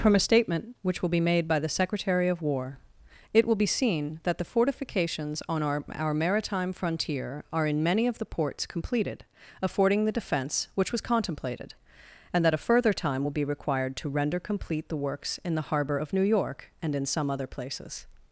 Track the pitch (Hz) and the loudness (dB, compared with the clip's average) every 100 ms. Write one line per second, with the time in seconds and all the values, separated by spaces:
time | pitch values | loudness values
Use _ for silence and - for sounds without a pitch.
0 | 214 202 - 226 226 165 214 - 185 180 | 6 4 6 4 4 -2 -4 -4 -4 0
1 | 175 170 170 170 165 156 151 - 185 202 | 0 2 4 2 2 0 0 -2 -2 0
2 | - 180 180 170 151 135 127 139 - - | 0 2 2 0 0 -2 -4 -10 -20 -20
3 | - - - 220 233 208 208 - 254 160 | -20 -20 2 4 4 2 2 2 0 0
4 | 147 160 180 170 175 233 240 - 277 196 | -2 -4 -4 -2 -2 2 2 0 -4 -2
5 | 170 - 151 151 - 160 151 147 - - | -2 -4 -6 -6 -4 -2 0 -2 -4 -4
6 | 156 151 170 208 - 190 180 180 175 165 | -2 0 2 0 0 -4 -4 -4 -4 -2
7 | - 139 123 143 - 165 151 151 160 202 | -2 -4 -4 -8 -4 0 2 2 2 2
8 | 240 226 214 - 147 - - 170 - 240 | 2 -2 -6 -2 -2 -2 -6 -6 -2 -2
9 | 156 113 - _ - - 185 - 190 208 | -2 -6 -16 _ -20 -6 -4 2 4 4
10 | 214 214 - 143 - - - - 185 233 | 2 -2 -2 -2 -2 -4 -4 -2 0 -2
11 | - 233 - 151 131 120 - - - - | 0 0 0 -4 -6 -6 -10 -16 -20 -20
12 | - - - 175 165 156 - 240 233 190 | -20 -20 -2 4 4 2 4 4 4 2
13 | 156 131 143 147 143 147 - 135 131 135 | -2 0 -2 0 -2 -2 -2 0 0 -4
14 | 143 143 147 175 - 202 - 156 - 151 | -2 0 0 -2 -2 -4 -2 -4 -2 -4
15 | 139 139 - - 180 160 139 147 139 143 | -2 -4 -8 -6 -2 -2 0 0 2 -2
16 | 147 190 196 214 127 139 - _ 165 143 | 0 2 4 2 0 -6 -16 _ -2 -2
17 | 135 - 143 139 131 - 131 - - - | -2 -2 -2 -2 -4 -6 -8 -8 -10 -14
18 | - - - | -16 -20 -20